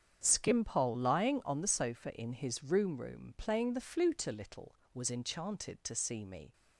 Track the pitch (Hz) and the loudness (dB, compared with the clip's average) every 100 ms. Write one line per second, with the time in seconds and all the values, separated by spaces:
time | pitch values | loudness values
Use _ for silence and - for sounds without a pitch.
0 | _ _ - - - 240 214 165 127 120 | _ _ 4 4 6 2 4 2 2 2
1 | 127 156 233 285 - 143 185 - 123 117 | 4 4 4 0 0 0 2 2 0 -2
2 | - - 113 127 135 117 135 185 196 135 | -8 -6 -6 -4 -4 -4 2 4 4 -2
3 | 120 120 123 - - 220 240 247 - - | -6 -10 -12 -6 0 2 2 -2 -4 2
4 | 349 302 - 107 98 - - _ _ 127 | 2 2 -4 -4 -8 -12 -14 _ _ -6
5 | 123 123 120 - 180 208 - - - - | -2 -2 -4 -4 -4 -6 -8 -10 -6 -4
6 | - 113 98 90 76 _ _ | -2 -4 -6 -10 -12 _ _